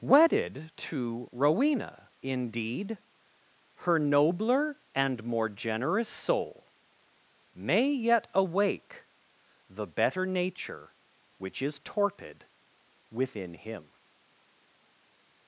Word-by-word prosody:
Wedded 265 Hz, -, +5 dB
to 120 Hz, -4 st, -5 dB
Rowena, 190 Hz, -, +1 dB
indeed, 125 Hz, -, -3 dB, 0.9 s
her 170 Hz, -2 st, +5 dB
nobler 210 Hz, -, +3 dB, 0.2 s
and 135 Hz, -4 st, +1 dB
more 115 Hz, -2 st, 0 dB
generous 115 Hz, -, -1 dB
soul -, -, -2 dB, 0.8 s
may 275 Hz, +3 st, +3 dB
yet 235 Hz, -4 st, +3 dB
awake 195 Hz, +1 st, +1 dB, 0.6 s
the 105 Hz, +1 st, -7 dB
better 185 Hz, -, +1 dB
nature 185 Hz, 0 st, -4 dB, 0.4 s
which 95 Hz, +6 st, -7 dB
is 145 Hz, +1 st, -3 dB
torpid 205 Hz, -1 st, -2 dB, 0.7 s
within 110 Hz, -8 st, -4 dB
him. 110 Hz, +3 st, -10 dB
150 Hz, 80 wpm, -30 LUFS, -, 0.9 s, Wedded